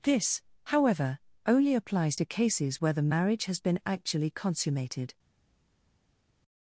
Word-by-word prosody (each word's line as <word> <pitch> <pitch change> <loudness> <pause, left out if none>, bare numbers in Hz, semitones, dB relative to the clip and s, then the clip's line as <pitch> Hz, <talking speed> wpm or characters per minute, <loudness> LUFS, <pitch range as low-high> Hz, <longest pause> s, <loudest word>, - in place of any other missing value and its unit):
This, 280 -6 +2 0.2
however, 195 - +2 0.3
only 265 +5 +5
applies 180 - 0
to 170 - -1
cases 160 - 0
where 160 -1 +2
the 150 -1 -1
marriage 180 +9 +1
has 185 -3 -2
been 180 0 0
actually 170 -5 -2
consummated. 140 -9 -3
175 Hz, 120 wpm, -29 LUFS, 150-220 Hz, 0.3 s, only